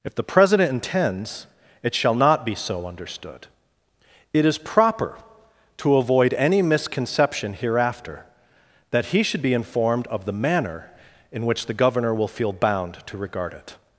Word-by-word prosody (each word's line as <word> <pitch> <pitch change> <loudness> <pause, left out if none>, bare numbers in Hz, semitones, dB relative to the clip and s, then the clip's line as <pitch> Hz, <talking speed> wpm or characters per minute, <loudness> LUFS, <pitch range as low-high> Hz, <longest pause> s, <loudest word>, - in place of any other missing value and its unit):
"If - - -10
the - - -3
President 190 -2 +5
intends 120 - -3 0.4
it - - -2
shall 115 - +2
not 145 +2 +4
be 110 -3 -3
so 90 0 -6
understood, 90 -1 -13 0.9
it 155 0 +4
is 155 -1 +3
proper, 220 +8 +1 0.6
to 140 -3 +3
avoid 130 -1 +4
any 185 +9 +3
misconception 145 - 0
hereafter, 120 +2 -3 0.7
that 120 0 0
he 195 +5 +2
should 195 - -2
be 130 -3 +1
informed 120 0 -1
of 105 -4 -7
the 105 - -3
manner 110 - -2 0.4
in 115 - -6
which 115 0 -1
the 115 - -5
Governor 125 -2 +1
will 110 -1 -1
feel 110 -2 -4
bound 90 -2 -2
to 100 - -12
regard 90 -3 -7
it. - - -18
120 Hz, 155 wpm, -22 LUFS, 105-150 Hz, 0.9 s, President